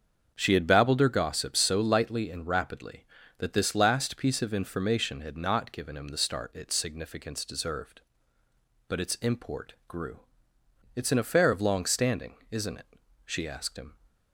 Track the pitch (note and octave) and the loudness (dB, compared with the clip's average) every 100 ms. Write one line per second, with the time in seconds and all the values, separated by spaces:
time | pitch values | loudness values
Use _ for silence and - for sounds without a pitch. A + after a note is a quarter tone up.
0 | _ _ _ - - F#2+ E2 G2 A#2+ C3 | _ _ _ -2 4 4 8 6 8 6
1 | C3+ A2 D#2+ - - - - F#2+ A2 A2 | 4 4 0 -2 -2 0 2 2 4 2
2 | A2+ A2+ A2 F2 E2 F2+ F#2 - G#1+ - | 2 -4 -6 -6 0 0 0 -10 -12 -16
3 | _ - - _ F2+ G#2 F#2+ G#2 G#2 C3 | _ -20 -20 _ 0 0 2 4 4 4
4 | - - C3+ B2+ A2 G#2 F#2 G2 G2 A2+ | -2 -2 -2 0 -2 -2 -2 -2 0 0
5 | - C2+ D2+ D2+ F2+ A2 - - D#2 D2 | -2 -6 -10 -4 0 0 -2 -12 -10 -10
6 | C#2+ C#2+ - C#2+ A#1+ - - - F2 D#2 | -8 -4 -4 -4 -8 -12 -4 -4 -4 -8
7 | D#2 - E2+ D2 - D#2 E2+ D2 - - | -10 -10 -10 -10 -8 -6 -6 -6 -10 -20
8 | _ _ _ _ _ _ _ _ _ F2 | _ _ _ _ _ _ _ _ _ -4
9 | F2+ - A#2+ A#2+ - C#2 - _ _ E2+ | -2 -2 -2 -2 -6 -10 -10 _ _ -8
10 | D2+ - _ _ _ _ _ _ _ - | -8 -10 _ _ _ _ _ _ _ -6
11 | - B2+ A2 E3+ E3+ F#2+ G#2 F#2+ F2 - | 0 0 4 4 4 4 2 2 0 0
12 | B2+ G2 B1+ - _ A2 G2+ - - _ | 0 0 -8 -18 _ -6 -6 -8 -16 _
13 | _ _ - - D#2+ C#2+ - - C2+ - | _ _ -8 -6 -6 -8 -10 -10 -16 -20
14 | _ _ _ | _ _ _